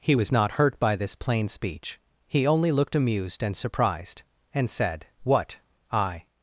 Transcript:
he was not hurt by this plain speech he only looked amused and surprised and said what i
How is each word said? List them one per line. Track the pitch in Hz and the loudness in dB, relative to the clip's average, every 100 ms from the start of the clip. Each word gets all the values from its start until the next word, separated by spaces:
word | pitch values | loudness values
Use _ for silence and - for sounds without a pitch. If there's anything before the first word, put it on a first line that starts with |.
he | - | 4
was | 135 107 | 2 4
not | 123 104 | 2 2
hurt | - 147 - | 2 2 2
by | 110 | 0
this | 101 101 - | 0 -2 -4
plain | - 113 104 | -2 -2 -2
speech | - 98 76 - - _ _ | -4 -6 -6 -10 -12 _ _
he | _ 143 131 | _ 0 2
only | 160 165 | 2 2
looked | 139 143 | 2 2
amused | 151 127 107 92 - | 2 2 0 -4 -4
and | 107 95 | -4 -2
surprised | 120 - 113 82 87 - _ _ _ | -4 0 0 0 -10 -12 _ _ _
and | 143 123 | -4 -2
said | - 101 80 - _ | 0 -2 -2 -14 _
what | 123 131 - - _ _ _ | 0 0 0 -14 _ _ _
i | 110 98 85 _ _ | -2 -2 -6 _ _